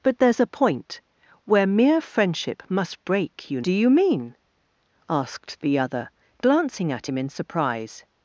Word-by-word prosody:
But 265 -2 +2
there's 245 -2 +4
a 245 - +4
point 470 0 -1 0.4
where 200 -2 +4
mere 255 +11 +5
friendship 190 - -1
must 190 -2 -2
break, 185 -6 -3
you 130 -3 -3
do 180 - 0
you 220 +6 +4
mean?" 260 - +3 0.7
asked - - -5
the 140 -1 +1
other, 125 -2 -3 0.3
glancing 255 - +2
at 120 - -8
him 135 -2 -4
in 135 +1 -4
surprise. 120 -8 -4
190 Hz, 155 wpm, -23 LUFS, -, 0.7 s, mere